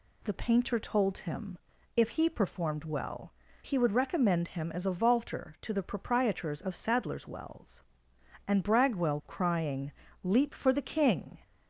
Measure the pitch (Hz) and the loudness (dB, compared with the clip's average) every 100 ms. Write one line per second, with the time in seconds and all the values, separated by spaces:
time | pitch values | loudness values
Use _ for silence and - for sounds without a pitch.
0 | _ _ - 196 - 233 247 226 - 214 | _ _ -6 -2 4 4 4 -2 0 2
1 | 196 190 170 - - 180 _ _ _ - | 2 0 -6 -6 -6 -12 _ _ _ 2
2 | 226 - 330 - 190 - 165 151 156 147 | 2 2 0 2 -2 0 -2 -2 -4 -4
3 | - - - _ _ - - 269 240 208 | -4 -8 -12 _ _ -20 -2 2 4 4
4 | 262 330 220 170 170 170 165 165 180 175 | 2 2 4 2 0 -4 -4 -2 -4 2
5 | 226 240 - - - - - 196 - 196 | 2 2 0 -8 -8 -12 -4 -4 -4 -8
6 | - 247 254 185 156 147 190 - - 240 | -2 0 2 0 -4 -4 -6 -4 0 0
7 | 180 139 - - - - - - _ _ | 0 -6 -8 -10 -12 -16 -16 -20 _ _
8 | _ _ - - - 202 202 226 269 196 | _ _ -20 -14 0 0 4 4 4 2
9 | 165 147 - - 180 170 156 135 139 - | 0 0 -6 -2 0 0 0 -2 -6 -10
10 | - - 180 214 294 - 269 254 - 311 | -20 -8 2 2 2 0 2 2 -2 2
11 | 285 165 - - - _ | 2 2 -4 -18 -20 _